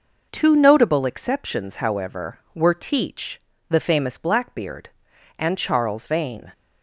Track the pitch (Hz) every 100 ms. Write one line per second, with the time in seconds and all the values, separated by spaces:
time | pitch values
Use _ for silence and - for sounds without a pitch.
0 | _ _ _ - 311 302 277 294 220 147
1 | 131 - - 277 - 117 98 - 120 101
2 | 95 95 85 - _ 165 170 170 - 269
3 | 156 - - - _ _ _ 160 - 156
4 | 131 - 165 220 247 - 92 71 - _
5 | _ _ _ - 160 185 - 131 117 110
6 | - 165 143 117 90 _ _ _